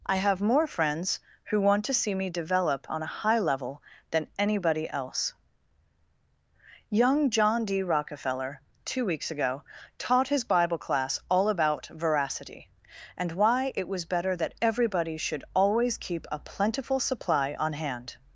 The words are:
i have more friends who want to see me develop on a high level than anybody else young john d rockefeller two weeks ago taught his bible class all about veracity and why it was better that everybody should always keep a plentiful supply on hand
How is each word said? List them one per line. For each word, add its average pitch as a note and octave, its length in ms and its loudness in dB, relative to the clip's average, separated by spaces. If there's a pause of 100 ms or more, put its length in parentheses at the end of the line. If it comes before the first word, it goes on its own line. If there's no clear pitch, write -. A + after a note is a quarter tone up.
i F#3+ 120 0
have F#3+ 260 2
more B3 240 4
friends D#3+ 540 -2 (320)
who G#3+ 100 2
want G3+ 240 4
to C4+ 80 -2
see G3+ 220 0
me F#3+ 160 -2
develop E3+ 580 0
on D#3 140 -2
a - 140 -8
high A3 200 2
level C#3 460 -2 (260)
than D#3+ 260 -2
anybody F3 540 0
else - 420 -4 (1600)
young C4 400 4
john A3 360 2
d G3 180 -2
rockefeller C#3+ 760 -2 (220)
two B3+ 220 -2
weeks E3+ 240 -2
ago C#3 320 -2 (380)
taught C4 300 2
his C#4 160 0
bible F3 340 2
class C3+ 400 -2 (100)
all F#3+ 200 4
about D#3 360 0
veracity D3+ 880 -2 (440)
and F3 180 -4
why A#3+ 420 2
it F#3 120 -2
was F3+ 180 -4
better F#3 320 0
that - 220 -2
everybody G#3 580 0
should - 280 -6 (100)
always A3 440 2
keep - 320 -6
a D#3 80 -4
plentiful A#3 600 -2
supply D3 540 0
on D#3 200 -2
hand B2+ 420 -6 (200)